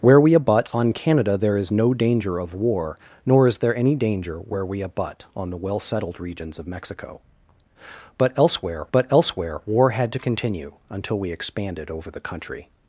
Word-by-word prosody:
Where 130 +4 +9
we 155 +3 +7
abut 120 -8 +3
on 115 -1 +2
Canada 125 -11 +2
there 105 0 +1
is 95 -3 -3
no 115 +4 +3
danger 115 -7 0
of 90 0 -8
war, 100 -6 -2 0.3
nor 130 0 +6
is 120 -5 +3
there 120 0 +1
any 125 +3 +2
danger 100 - -3
where 95 +2 -6
we 100 +1 -6
abut 95 -2 -7
on 95 -2 -7
the 90 -1 -10
well 100 +2 -3
settled 100 -6 -4
regions 85 -2 -8
of - - -12
Mexico. 90 0 -8 1.0
But 130 0 +2
elsewhere 140 - +2
but 130 0 +2
elsewhere 135 - +2
war 125 +5 +4
had 115 0 -2
to 130 - -4
continue 115 -7 -4 0.2
until 100 +2 -5
we 95 -3 -5
expanded 85 -2 -5
over 80 0 -10
the - - -12
country. - - -11
105 Hz, 185 wpm, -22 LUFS, 90-125 Hz, 1.0 s, Where